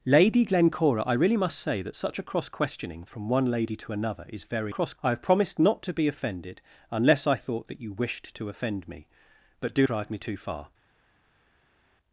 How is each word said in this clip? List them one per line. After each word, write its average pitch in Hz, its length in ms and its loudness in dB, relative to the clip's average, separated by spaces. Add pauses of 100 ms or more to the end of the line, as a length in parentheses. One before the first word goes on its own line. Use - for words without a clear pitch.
"Lady 190 400 6
Glencora, 165 580 4
I 127 100 0
really 180 240 4
must 190 220 -2
say 107 240 -2
that 90 120 -8
such - 220 -4
a 185 60 -8
cross - 260 -4
questioning 85 540 -6
from 107 260 -10
one 131 160 2
lady 117 300 0
to - 160 -12
another 104 380 -4
is 107 160 -12
very 110 280 -4
cross. 151 340 -4
I 160 80 2
have - 140 -2
promised 190 340 2
not 180 260 2
to 170 100 -6
be 160 120 0
offended, 92 560 -6 (300)
unless 127 340 4
I 143 80 4
thought - 320 -4
that - 140 -10
you 110 120 -8
wished - 440 -6
to 110 120 -8
offend 101 400 -6
me. 78 200 -14 (520)
But 120 140 -4
do 135 140 4
drive 107 240 -2
me 107 80 -4
too 104 180 -8
far." 78 320 -8 (1500)